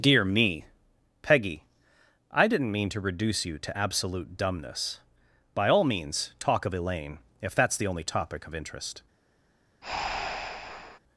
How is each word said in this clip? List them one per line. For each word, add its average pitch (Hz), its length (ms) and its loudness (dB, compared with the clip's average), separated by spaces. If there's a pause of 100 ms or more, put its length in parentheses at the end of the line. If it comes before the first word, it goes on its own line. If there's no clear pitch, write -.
"Dear 131 240 6
me, 95 400 2 (580)
Peggy, 101 420 2 (680)
I 190 160 4
didn't 151 240 2
mean 101 200 2
to 107 100 -4
reduce 98 420 0
you 78 160 -6
to - 180 -8
absolute 92 640 -2
dumbness. 90 640 -4 (560)
By 104 140 4
all 190 140 8
means 90 540 -2
talk - 280 2
of 98 100 0
Elaine, 85 420 -4 (240)
if 98 140 -6
that's 131 220 2
the 104 100 -2
only 87 160 -2
topic 82 420 -4
of 76 80 -12
interest." - 480 -10 (2250)